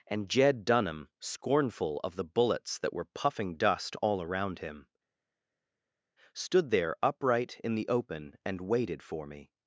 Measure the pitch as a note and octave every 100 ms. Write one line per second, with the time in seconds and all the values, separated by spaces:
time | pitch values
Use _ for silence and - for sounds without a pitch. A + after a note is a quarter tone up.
0 | - G#2+ F#2+ A#2+ C#3 B2+ F#2+ A#2 F#2+ D#2
1 | C#2+ _ - - A2+ C#3+ C3+ - E2 D2
2 | F#2 F2 E2 - A#2+ F2 - - - E2+
3 | E2 - C#3+ - F#2+ E2 G#2 F2+ - -
4 | G#2+ G2 E2+ F#2 G2 E2+ E2 D2+ C#2 _
5 | _ _ _ _ _ _ _ _ _ _
6 | _ _ _ - - F#3 D3 G#2 E2 -
7 | C3 - C3+ A#2+ B2 - A#2 A2 - B2
8 | A#2+ D#2+ D2 - - F#2 F#2 A#2+ G#2+ D2+
9 | - D#2+ D2 D2 C#2 _